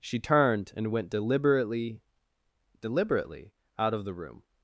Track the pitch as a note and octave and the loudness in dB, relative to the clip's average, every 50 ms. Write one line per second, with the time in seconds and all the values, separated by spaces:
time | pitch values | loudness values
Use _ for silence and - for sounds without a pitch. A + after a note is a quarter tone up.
0 | - - - A#2 - - D3+ D3 C#3+ B2+ A2+ G#2 F#2+ - - - A2 A2 A2 A2+ | -6 -4 -6 -4 0 4 4 6 6 4 4 0 -2 -6 -6 -4 -4 -2 -2 -2
1 | G2 F2 - G#2 G#2 A2+ C3 C#3 C#3+ C#3+ C#3 C3 A#2+ G#2 A#2 A#2 A#2 A#2 A2+ G2+ | -2 -2 -4 -2 0 0 0 4 4 4 4 4 2 -2 -2 -4 -4 -6 -8 -12
2 | _ _ _ _ _ _ _ _ _ _ _ _ _ _ _ _ - A2 A#2 E3 | _ _ _ _ _ _ _ _ _ _ _ _ _ _ _ _ -8 -2 0 0
3 | G#3 A3 C#3+ G2+ - C2+ D2+ C#2+ - G2 _ _ _ _ _ - A2 A2 A2 G#2+ | 0 2 0 0 0 -4 -12 -14 -16 -20 _ _ _ _ _ -2 0 0 0 -2
4 | G2 G2+ F2+ E2+ E2+ C2+ A1+ - _ _ _ _ | -4 -6 -8 -8 -10 -12 -14 -20 _ _ _ _